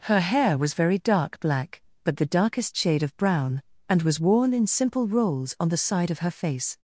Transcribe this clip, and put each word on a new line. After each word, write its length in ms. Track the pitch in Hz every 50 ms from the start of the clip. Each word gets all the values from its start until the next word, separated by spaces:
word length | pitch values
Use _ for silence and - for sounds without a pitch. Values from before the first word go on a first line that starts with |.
| -
Her 140 | - 214 196
hair 380 | 175 175 226 285 277 208 151
was 160 | 131 147 147 -
very 240 | - 165 170 190
dark 440 | 196 _ 233 214 180 143 - - -
black, 420 | - 156 143 131 135 - - - _ - _ _ _
but 120 | 170 147
the 80 | - 156
darkest 520 | 143 - 175 196 226 - 254 226 - -
shade 260 | - - 180 156 151
of 140 | 156 143 _
brown, 460 | - 202 196 180 151 135 131 127 135 - - - - _ -
and 140 | 190 175
was 180 | 165 160 151 156
worn 340 | 160 180 208 240 254 254 247
in 120 | 247 220
simple 400 | 196 - - 254 247 - 262 247
rolls 500 | 202 202 240 233 190 143 131 131 131 - _
on 80 | 175 165
the 80 | 170
side 340 | 160 - - 208 180 175 170
of 100 | 165 -
her 100 | 170 175
face. 480 | - - - 165 135 127 - - - _ _ _ _